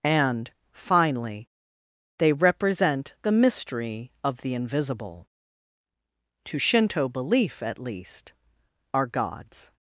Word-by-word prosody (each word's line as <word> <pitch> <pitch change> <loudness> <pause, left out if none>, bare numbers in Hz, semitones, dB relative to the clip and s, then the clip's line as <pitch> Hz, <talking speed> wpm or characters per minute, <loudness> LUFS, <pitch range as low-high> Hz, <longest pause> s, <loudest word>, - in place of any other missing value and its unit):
And, 135 -6 +2 0.2
finally, 125 - +1 0.7
they 160 -2 +5
represent 180 -3 +2
the 210 - 0
mystery 125 - +1
of 140 -3 -3
the 130 -1 -4
invisible: 120 - -5 1.2
to 150 - -5
Shinto 205 - +4
belief, 185 - 0
at - - -5
least, 110 -8 -10 0.6
are 135 0 +2
gods. 120 - -6
135 Hz, 95 wpm, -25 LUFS, 120-175 Hz, 1.2 s, they